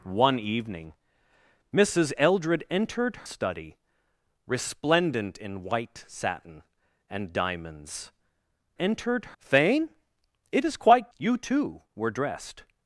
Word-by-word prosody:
One 125 +8 +3
evening 105 -7 -6 0.8
Missus 175 -6 +4
Eldred 170 -3 +3
entered 225 +7 -2
study, 80 -1 -7 0.7
resplendent 140 - 0
in 100 -3 -11
white 115 +3 -5
satin 80 -3 -7 0.5
and 100 -4 -8
diamonds, 80 -5 -5 0.7
entered: 225 +7 -2
"Thane, 235 - +4 0.6
it 300 - +2
is 320 - -1
quite 240 +1 +6
you 240 +3 +1
too 285 +6 -2 0.2
were - - -2
dressed." - - -6
135 Hz, 100 wpm, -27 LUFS, -, 0.8 s, quite